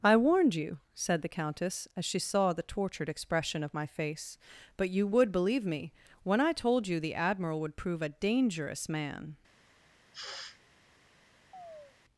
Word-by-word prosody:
"I 210 +1 +10
warned 305 - +6
you," 155 0 -5 0.2
said 175 -3 +1
the 170 - -5
Countess 160 +4 -4
as 180 - -4
she - - 0
saw 190 0 +3
the 170 0 -5
tortured 185 -6 -4
expression 160 0 -1
of 145 0 -7
my 150 0 -3
face, 150 +1 -6 0.4
"but 190 -1 0
you 200 +2 +2
would 235 0 +5
believe 195 +6 +2
me, 155 -2 -4 0.3
when 200 +6 +3
I 320 +4 +5
told 245 -5 +2
you 170 -3 -1
the 160 -1 -4
Admiral 170 -3 0
would 155 -1 -6
prove 170 -3 -4
a 155 - -1
dangerous 200 - 0
man." 155 -1 -6
175 Hz, 155 wpm, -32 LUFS, 155-205 Hz, 0.4 s, I